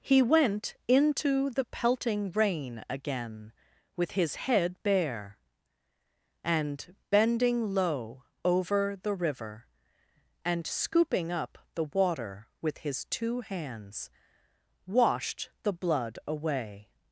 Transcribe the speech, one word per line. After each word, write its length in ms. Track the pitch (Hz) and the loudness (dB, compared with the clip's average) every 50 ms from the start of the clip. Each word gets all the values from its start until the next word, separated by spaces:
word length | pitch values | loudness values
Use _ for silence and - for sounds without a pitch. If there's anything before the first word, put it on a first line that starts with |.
| _ | _
He 200 | - 269 269 254 | 6 6 6 6
went 520 | 226 311 320 302 214 196 214 - - - _ _ | 6 6 4 4 4 0 -2 -4 -8 -12 _ _
into 640 | - 254 269 294 302 285 - - 285 269 269 269 277 | 4 4 6 6 4 2 0 0 0 2 2 0 0
the 160 | 233 - 262 | -2 -2 -4
pelting 680 | _ - - - 240 254 - - 240 208 208 202 190 | _ -6 0 2 2 2 2 0 -2 -2 0 -2 -2
rain 520 | 165 214 220 208 180 156 139 123 120 113 - | 0 0 2 2 0 -2 -4 -6 -8 -10 -6
again 640 | - 131 135 - 147 135 127 120 113 110 107 107 110 _ _ _ _ _ _ _ _ _ | -6 -8 -6 -4 -4 -4 -4 -4 -6 -8 -10 -14 -16 _ _ _ _ _ _ _ _ _
with 140 | - 175 - | -4 -4 -2
his 240 | - 196 175 151 - | 0 0 0 0 -2
head 460 | - - - 262 202 170 180 180 _ | -6 -2 2 2 2 2 0 -4 _
bare, 560 | _ 208 196 190 170 143 120 107 101 101 - _ _ _ _ _ _ _ _ _ _ _ _ _ _ _ _ _ _ _ _ _ | _ 2 2 2 2 0 -2 -6 -8 -10 -14 _ _ _ _ _ _ _ _ _ _ _ _ _ _ _ _ _ _ _ _ _
and, 540 | - - 170 160 151 147 143 139 - - - _ _ _ | -2 0 0 0 0 -2 -4 -6 -10 -18 -20 _ _ _
bending 640 | - 208 220 233 233 226 247 240 240 240 226 202 190 | 4 4 4 4 2 2 2 2 2 0 -2 0 0
low 500 | 196 185 175 151 131 117 110 123 131 _ _ _ _ _ | 0 2 2 0 -2 -4 -8 -10 -14 _ _ _ _ _
over 500 | 180 175 185 180 - 202 202 202 202 202 | 2 2 2 2 0 0 0 0 0 -4
the 180 | 190 - 214 202 | -4 -4 -4 -2
river, 540 | 180 175 156 139 - 113 107 107 113 _ _ _ _ _ _ _ _ _ _ _ _ _ _ _ _ _ | 0 -2 -2 -2 -4 -8 -10 -10 -12 _ _ _ _ _ _ _ _ _ _ _ _ _ _ _ _ _
and 200 | 175 175 170 165 | -2 -2 -2 -4
scooping 680 | - - - - - - 330 339 _ - 185 165 165 180 | -6 -6 -6 -6 0 2 2 2 _ 0 -2 -2 -2 -4
up 240 | 165 131 - _ - _ _ _ | -4 -4 -6 _ -20 _ _ _
the 100 | - 160 | -4 -4
water 640 | 147 - 190 190 180 170 139 117 101 98 101 110 _ _ _ | -2 2 2 2 2 0 -2 -6 -8 -8 -12 -16 _ _ _
with 180 | - 156 - - | -4 -4 -4 -2
his 260 | - 151 131 - - | -6 -4 -4 -4 -6
two 360 | _ - - 233 226 240 247 | _ -6 -4 -2 -4 -4 -4
hands, 680 | 214 - 196 180 156 135 117 110 101 98 98 - - - _ _ _ _ _ _ _ _ _ _ _ _ _ _ _ | -6 -6 -6 -6 -4 -6 -8 -8 -10 -12 -12 -14 -14 -14 _ _ _ _ _ _ _ _ _ _ _ _ _ _ _
washed 640 | 180 190 247 240 170 123 123 - - - - - - _ _ - | -2 2 4 4 4 2 0 -4 -8 -8 -10 -12 -14 _ _ -2
the 100 | 214 185 | -2 -2
blood 460 | - - 175 156 131 120 113 113 - _ | 0 0 0 2 2 0 -2 -6 -8 _
away. 640 | - 156 151 151 160 143 131 117 107 101 101 107 _ _ _ _ _ | -6 -6 -4 -2 -2 -2 -2 -4 -6 -10 -14 -16 _ _ _ _ _